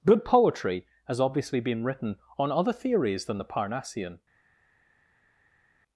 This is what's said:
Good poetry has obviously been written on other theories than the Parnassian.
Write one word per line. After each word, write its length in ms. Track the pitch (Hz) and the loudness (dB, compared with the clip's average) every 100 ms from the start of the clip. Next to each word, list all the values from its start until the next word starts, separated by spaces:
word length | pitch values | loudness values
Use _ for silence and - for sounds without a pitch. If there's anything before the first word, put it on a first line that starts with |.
Good 220 | 175 214 | 6 4
poetry 600 | - 247 208 - 98 92 _ _ | 6 6 6 2 -4 -4 _ _
has 160 | - 123 | -6 0
obviously 380 | 131 143 - 127 | 0 0 -2 -2
been 240 | 120 113 | -2 -2
written 340 | 120 135 113 98 _ - | -4 -4 -6 -6 _ -4
on 120 | 143 | -2
other 220 | 143 202 | 0 0
theories 520 | - 262 226 117 98 | -2 -2 0 0 -2
than 120 | - 101 | -6 -8
the 80 | |
Parnassian. 760 | - - 101 127 - 117 90 87 _ _ _ _ _ _ _ _ _ _ _ _ _ _ _ _ _ | -6 -6 -4 -6 -8 -8 -8 -10 _ _ _ _ _ _ _ _ _ _ _ _ _ _ _ _ _